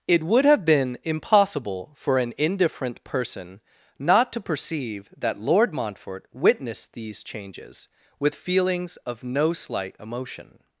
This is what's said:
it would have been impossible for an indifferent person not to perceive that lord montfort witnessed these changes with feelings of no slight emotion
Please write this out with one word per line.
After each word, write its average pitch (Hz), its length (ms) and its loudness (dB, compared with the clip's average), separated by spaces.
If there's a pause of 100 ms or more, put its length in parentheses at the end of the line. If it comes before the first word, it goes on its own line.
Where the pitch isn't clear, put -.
it 165 160 4
would 220 220 4
have 285 200 6
been 135 380 2
impossible 156 920 0
for 135 220 0
an 120 200 0
indifferent 156 640 -2
person 101 580 -6 (380)
not 190 340 4
to 226 80 -4
perceive 131 760 -4
that 110 240 -2
lord 165 340 2
montfort 104 600 -6
witnessed 131 600 0
these 110 300 -8
changes - 640 -12 (320)
with 147 140 0
feelings 180 720 -2
of 120 180 -8
no 143 300 0
slight 98 460 -4
emotion 120 600 -10 (220)